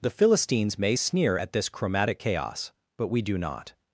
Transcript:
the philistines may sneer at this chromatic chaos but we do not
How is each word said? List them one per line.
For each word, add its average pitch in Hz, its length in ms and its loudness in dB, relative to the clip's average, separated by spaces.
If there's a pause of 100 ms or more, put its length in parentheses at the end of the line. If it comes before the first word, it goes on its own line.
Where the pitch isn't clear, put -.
the 123 60 0
philistines 131 680 2
may 104 160 2
sneer 127 440 2
at 90 180 -4
this - 180 -2
chromatic 101 500 -2
chaos 76 540 -6 (240)
but 113 100 -4
we 117 140 -2
do 101 160 -2
not 76 380 -8 (180)